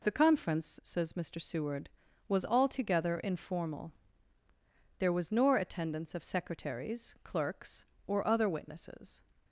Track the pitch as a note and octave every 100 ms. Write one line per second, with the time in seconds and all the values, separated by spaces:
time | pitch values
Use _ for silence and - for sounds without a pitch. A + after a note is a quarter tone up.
0 | - - D#4 D#4+ - D#3 - - - F3
1 | E3 - E3 E3+ - E3 D3 C#3 D#3+ _
2 | _ _ _ G3 F#3+ A#3+ C4+ - G#3+ E3+
3 | E3+ E3+ G3 F3+ - F3+ E3 D3+ D#3+ -
4 | _ _ _ _ _ _ _ _ _ _
5 | F#3 F3 E3+ A3 C4+ B3+ F3+ - E3 D#3
6 | E3 F3 - F#3 - E3 D3 A#2+ D#3+ A#3
7 | - - - E3+ D3 - - - - _
8 | - G3 - A3 G#3+ D#3 - - - -
9 | - - _ _ _